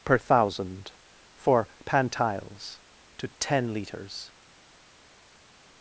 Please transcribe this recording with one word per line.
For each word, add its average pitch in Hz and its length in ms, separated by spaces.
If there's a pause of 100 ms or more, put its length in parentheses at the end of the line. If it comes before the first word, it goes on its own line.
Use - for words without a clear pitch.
per 135 140
Thousand 101 760 (400)
for 120 340 (180)
Pantiles, 117 920 (360)
to - 120 (120)
ten 123 320
liters. 98 580 (1500)